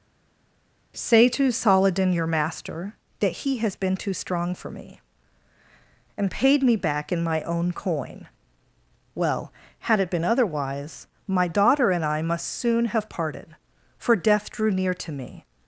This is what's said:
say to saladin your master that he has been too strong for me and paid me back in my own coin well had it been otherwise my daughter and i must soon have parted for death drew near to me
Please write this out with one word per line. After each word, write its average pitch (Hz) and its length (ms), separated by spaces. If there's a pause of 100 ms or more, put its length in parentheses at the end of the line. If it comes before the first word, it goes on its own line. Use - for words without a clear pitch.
(960)
say 233 300
to 262 240
saladin 190 600
your 170 120
master 165 680 (240)
that 185 240
he 269 140
has 214 180
been 185 220
too - 160
strong 175 420
for - 160
me - 300 (1160)
and 202 140
paid 269 320
me 240 140
back 151 340
in 165 100
my 165 200
own 170 320
coin - 560 (840)
well 151 380 (300)
had 220 180
it 185 100
been 165 140
otherwise 151 840 (200)
my 180 220
daughter 214 420
and 170 140
i 151 160
must 165 260
soon 233 380
have 214 260
parted - 460 (420)
for 233 180
death 208 360
drew 214 180
near 185 240
to 170 180
me 139 360 (200)